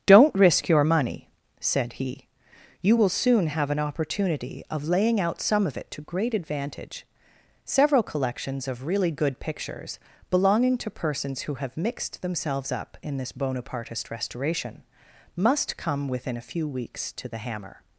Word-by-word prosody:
"Don't 215 +10 +11
risk 190 -3 +6
your 155 -4 +6
money," 155 -5 +1 0.3
said 120 -3 0
he. 130 0 -6 0.5
"You 220 +5 +5
will 215 -5 +5
soon 230 -5 +3
have 145 -1 -1
an 145 +1 0
opportunity 150 -1 -2
of 155 0 -4
laying 205 +5 +3
out 170 -2 -2
some 210 -2 +3
of 145 - -4
it - - -9
to 150 - -8
great 190 +10 -3
advantage. 150 -7 -5 0.6
Several 280 -2 +5
collections 135 - -4
of 130 0 -6
really 180 -1 +1
good 140 -3 -1
pictures, - - -7 0.3
belonging 210 +7 +4
to 220 - -5
persons 140 -6 -3
who 145 - -4
have 130 -2 -6
mixed 220 +10 -4
themselves 145 -7 -2
up - - -5
in 145 -3 -5
this 130 -1 -6
Bonapartist 125 -3 -5
restoration, 130 +7 -4 0.5
must 230 +11 +2
come 145 -4 -3
within 125 -1 -4
a 120 - -12
few 165 -2 -2
weeks 130 -5 -5
to - - -8
the 115 - -8
hammer. 105 -4 -8
150 Hz, 160 wpm, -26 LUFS, 135-195 Hz, 0.6 s, Don't